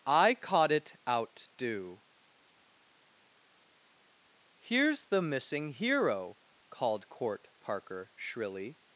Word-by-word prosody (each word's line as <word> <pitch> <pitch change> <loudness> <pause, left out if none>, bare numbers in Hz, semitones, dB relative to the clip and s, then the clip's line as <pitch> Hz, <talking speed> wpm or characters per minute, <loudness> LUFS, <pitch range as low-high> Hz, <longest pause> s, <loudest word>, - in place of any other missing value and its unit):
I 155 - +8
Caught 160 -10 +3
it 150 0 +1
out 120 -2 -2
do!" 100 -6 -5 2.5
"Here's 285 +5 +3
the 195 - +2
missing 150 -1 -1
hero!" 200 - +1 0.3
called 105 -2 -2
Court - - -5
Parker, 95 0 -8
shrilly. 95 0 -7
145 Hz, 85 wpm, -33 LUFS, -, 2.5 s, I